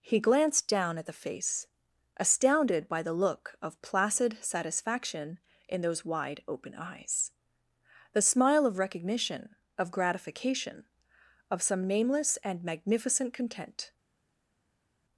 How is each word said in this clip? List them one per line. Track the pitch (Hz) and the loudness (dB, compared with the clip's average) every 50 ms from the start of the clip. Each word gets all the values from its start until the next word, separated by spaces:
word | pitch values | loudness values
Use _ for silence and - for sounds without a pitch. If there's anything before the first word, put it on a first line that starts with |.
He | _ - 233 214 | _ 2 0 4
glanced | 220 220 247 285 - 208 196 - - | 4 4 4 6 4 4 2 0 0
down | - 208 196 180 170 165 | 2 0 0 0 0 -2
at | 160 160 | -6 -8
the | - 160 | -10 -14
face, | - - 151 - - - - - - - _ _ _ _ _ _ _ _ _ _ | -10 -8 -8 -6 -4 -4 -4 -4 -4 -8 _ _ _ _ _ _ _ _ _ _
astounded | - 196 - - - 262 262 285 311 294 226 180 156 156 - | 0 2 2 4 6 6 4 6 6 4 4 2 0 0 -2
by | 165 165 160 | -4 -2 -2
the | 165 165 | -2 0
look | 175 196 185 - - _ - - _ | 2 2 2 0 -2 _ -20 -14 _
of | - 165 - _ | -10 -10 -10 _
placid | - - - 190 196 214 202 - 247 233 220 - | -10 -2 2 2 2 2 2 2 0 0 -2 -4
satisfaction | - - - 170 170 160 - - - 226 233 247 - - - 160 147 151 170 - _ _ _ _ _ - | -8 -4 -4 -4 -4 -4 -4 -4 -2 -2 -4 -4 -6 -6 -8 -6 -8 -8 -10 -12 _ _ _ _ _ -6
in | - 180 | -4 -2
those | 175 170 170 160 - | 0 0 -2 -2 -4
wide | 160 165 160 143 139 147 - _ | -4 -4 -2 -4 -6 -8 -10 _
open | - 143 - - 185 - | -8 -8 -8 -8 -14 -10
eyes, | - 170 180 - - - - - 175 214 - _ _ _ _ _ _ _ _ _ _ _ _ - - - _ _ | -10 -10 -10 -12 -14 -6 -4 -2 -2 -2 -4 _ _ _ _ _ _ _ _ _ _ _ _ -20 -20 -20 _ _
the | 214 | 2
smile | 202 - - 247 254 269 294 302 285 | 4 4 6 6 6 6 6 6 4
of | 240 190 185 | 4 2 0
recognition, | 190 190 - 175 170 185 226 240 - - 160 - - - - _ _ _ _ | -2 -2 -4 -6 -4 -2 -2 -2 -2 -4 -6 -8 -10 -16 -20 _ _ _ _
of | - 185 180 | -4 -4 -2
gratification, | 175 190 180 180 175 180 - 160 - - - 254 262 - - - - - - _ _ _ _ _ _ _ _ _ _ _ _ _ | 0 0 2 2 0 0 -6 -12 -12 -4 -2 -2 -2 -2 -4 -8 -10 -14 -20 _ _ _ _ _ _ _ _ _ _ _ _ _
of | 196 175 | -4 -2
some | - - 202 185 185 | 0 0 0 0 0
nameless | 190 196 214 226 247 277 294 294 - - - - | 0 2 2 2 2 2 2 0 0 -2 -2 -4
and | 202 185 170 175 | -6 -6 -4 -6
magnificent | 170 165 160 _ 196 220 233 - 254 - - 262 247 - | -6 -8 -4 _ 0 0 2 2 0 0 0 0 -4 -4
content.... | - 247 226 - - 165 - - - - - _ _ _ _ _ _ _ _ _ _ _ _ _ _ _ _ _ _ _ _ _ _ _ _ _ | -6 -6 -6 -6 -10 -12 -12 -10 -12 -12 -12 _ _ _ _ _ _ _ _ _ _ _ _ _ _ _ _ _ _ _ _ _ _ _ _ _